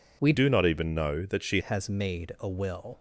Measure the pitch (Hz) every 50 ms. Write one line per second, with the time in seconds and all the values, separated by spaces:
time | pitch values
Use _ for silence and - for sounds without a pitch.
0 | _ _ _ _ 143 147 151 - 135 143 131 98 87 87 80 80 80 80 80 80
1 | 78 73 73 80 92 101 - 95 - - - 95 - - 110 98 - - 101 101
2 | 101 95 90 85 82 82 - _ - 101 92 92 98 95 87 85 - 113 127 -